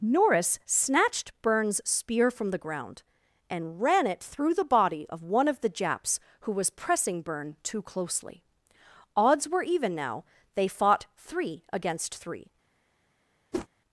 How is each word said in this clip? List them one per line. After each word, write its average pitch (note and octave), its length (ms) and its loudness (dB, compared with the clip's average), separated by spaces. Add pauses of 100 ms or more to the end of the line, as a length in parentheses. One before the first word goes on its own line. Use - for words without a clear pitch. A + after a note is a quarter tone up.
Norris A#3+ 640 4
snatched - 640 0 (100)
Byrne's A3 420 0
spear A#3 480 0
from G#3+ 200 -4
the F3+ 60 -4
ground, D3 440 -8 (480)
and E3 320 -6
ran D#4+ 240 4
it F#3 180 -4
through D#4 300 -2
the F#4 100 0
body F3+ 460 2
of E3 140 -12
one A3+ 240 2
of C#4+ 120 0
the A3 100 0
Japs - 500 -2 (220)
who A3+ 100 -4
was F#3+ 180 0
pressing G3+ 520 -2
Byrne D3+ 420 -6
too - 180 -6
closely. - 640 -8 (720)
Odds C#4 340 4
were F4+ 140 0
even C#4 320 0
now C3 280 -6 (320)
they F#3+ 120 2
fought - 400 2 (100)
three C#4+ 540 -8
against E3+ 440 -6
three. - 360 -12 (1400)